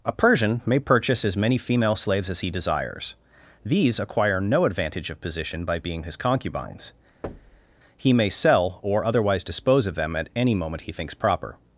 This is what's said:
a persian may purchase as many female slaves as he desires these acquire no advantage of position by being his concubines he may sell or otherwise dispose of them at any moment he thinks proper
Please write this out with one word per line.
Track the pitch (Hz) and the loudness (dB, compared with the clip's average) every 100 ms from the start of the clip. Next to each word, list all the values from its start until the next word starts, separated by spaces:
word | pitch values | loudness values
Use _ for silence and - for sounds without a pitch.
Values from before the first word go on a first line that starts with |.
a | 117 | -6
persian | - 233 196 107 120 | 2 4 4 2 0
may | - 135 | 0 0
purchase | - 123 - 123 | 4 2 4 0
as | 104 95 | 0 0
many | 107 127 | 0 0
female | - 120 110 | 0 0 2
slaves | 107 - 98 95 | 0 0 0 -2
as | 90 | -4
he | 92 | -4
desires | 90 85 76 60 50 - - _ - - _ | -2 -2 -2 -4 -8 -12 -12 _ -20 -20 _
these | 104 180 139 107 | -2 2 2 0
acquire | 101 - 104 95 | -2 0 2 2
no | 98 147 | 2 2
advantage | 160 95 80 90 78 | 2 0 -4 -4 -8
of | 76 | -8
position | 87 80 78 82 | -8 -6 -6 -6
by | 87 85 | -4 -4
being | 85 82 | -4 -6
his | 80 - | -8 -4
concubines | 123 131 87 73 53 - - _ _ _ - - - - _ _ _ _ | -2 0 -2 -8 -10 -12 -14 _ _ _ -14 -14 -20 -20 _ _ _ _
he | 135 | 2
may | 123 104 | 4 2
sell | - 160 117 90 87 | 4 4 4 2 -4
or | 101 104 | -2 0
otherwise | 95 117 101 95 | 2 0 2 0
dispose | - - - 135 98 | -2 -2 2 2 2
of | |
them | 82 78 | -2 -2
at | 80 78 117 | -4 -4 -2
any | 123 | 0
moment | 101 80 82 | 0 -2 -8
he | - | -10
thinks | - 78 | -10 -10
proper | - 107 87 55 - _ | -2 0 0 -4 -16 _